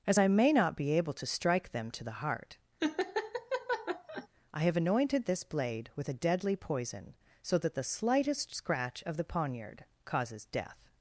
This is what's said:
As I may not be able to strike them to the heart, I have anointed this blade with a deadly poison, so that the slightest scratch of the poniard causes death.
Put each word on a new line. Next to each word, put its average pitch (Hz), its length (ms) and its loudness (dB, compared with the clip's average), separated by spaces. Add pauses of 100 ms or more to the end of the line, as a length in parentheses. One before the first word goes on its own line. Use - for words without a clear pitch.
As 196 120 6
I 196 120 6
may 226 240 6
not 175 240 4
be 147 140 0
able 160 220 2
to - 120 -6
strike - 460 0
them 113 200 -6
to - 120 -12
the 110 160 -8
heart, - 380 -4 (2000)
I 151 60 -4
have 165 180 4
anointed 233 480 2
this 180 180 0
blade 120 520 -4
with 143 120 -4
a 143 60 -4
deadly 185 420 2
poison, 123 580 -6 (280)
so - 160 2
that - 160 0
the 135 100 -2
slightest 277 720 0
scratch 127 500 -4
of 156 140 -4
the 165 60 -2
poniard 127 600 -4 (220)
causes 117 400 -4
death. - 420 -6 (120)